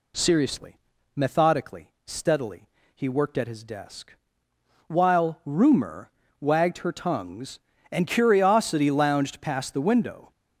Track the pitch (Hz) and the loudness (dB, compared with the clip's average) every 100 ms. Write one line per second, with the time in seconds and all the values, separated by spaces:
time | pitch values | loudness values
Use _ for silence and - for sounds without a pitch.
0 | _ - - 165 131 - - _ _ _ | _ -4 0 2 0 -4 -16 _ _ _
1 | _ - 135 - 160 151 - 90 78 _ | _ -4 -2 2 2 2 -4 -18 -20 _
2 | - - - 151 113 87 _ _ _ _ | -16 -4 -2 0 -2 -12 _ _ _ _
3 | 135 131 147 139 117 110 110 101 90 - | -4 -2 -2 -4 -6 -12 -14 -14 -14 -20
4 | - _ _ _ _ _ _ _ _ 165 | -20 _ _ _ _ _ _ _ _ 0
5 | 180 175 165 160 - 147 285 214 92 80 | 4 2 0 -4 -6 2 4 4 2 -10
6 | 110 _ _ _ 143 156 175 170 180 - | -18 _ _ _ 0 2 0 -2 -8 -6
7 | 180 131 90 95 135 - _ _ _ - | -6 -6 -8 -14 -16 -18 _ _ _ -4
8 | 180 - 233 196 190 220 - 156 143 143 | -2 2 4 4 4 2 0 0 2 2
9 | 147 143 139 - - 135 - 139 156 240 | 2 2 -2 -6 -6 -6 -6 -4 2 2
10 | 131 - - _ _ _ | 0 -10 -20 _ _ _